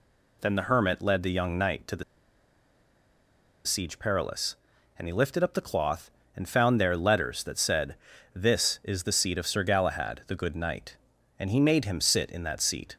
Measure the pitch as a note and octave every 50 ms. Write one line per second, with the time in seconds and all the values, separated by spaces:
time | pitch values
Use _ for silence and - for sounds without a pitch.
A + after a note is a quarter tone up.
0 | _ _ _ _ _ _ _ _ - G#2 G2+ G2 F2+ - B2+ B2 G#2 F#2 F2+ -
1 | G2+ G2+ G2 F#2 F2+ F#2 F2+ F#2 F2+ F2+ F2 F#2 G2 F#2+ D#2 - - - - D#2+
2 | - _ _ _ _ _ _ _ _ _ _ _ _ _ _ _ _ _ _ _
3 | _ _ _ _ _ _ _ _ _ _ _ _ _ - - G#2+ F2+ D#2+ - _
4 | - A2+ G2 F2+ C#2 G1+ - - - - - _ _ _ _ _ _ _ _ -
5 | - E2+ E2+ G2+ C#3 - - F3 F3 - - - - - - F2 D2 D2+ D2 -
6 | - - _ _ _ _ _ - F#2 - - B2+ A#2+ B2 B2+ A2 F#2+ F2+ F2+ E2+
7 | F2 G#2 G#2+ F#2+ D2 A#1+ - - - - - - - - F2+ D#2 C#2+ C#2 - _
8 | _ - - - - _ _ F#2+ F#2 A#2 A#2 G#2 - - - - - - G2+ F#2
9 | F2+ G#2+ G2+ - - F#2+ F2+ F2+ E2+ - - G#2+ F#2 G2 G2 F#2+ F#2 E2+ - E2
10 | C2+ G#1+ A#1 B1+ - - G2 E2+ F2+ E2+ D2+ E2 E2+ E2 C2+ G1+ - - - _
11 | _ _ _ _ _ _ _ _ G2 F#2+ G#2+ C3+ C#3+ D3+ D#3+ D#3 A2+ G#2 F#2 D#2
12 | - - - G2 D2+ - - F2 E2+ D#2 D2+ D2+ - - - C2+ - - -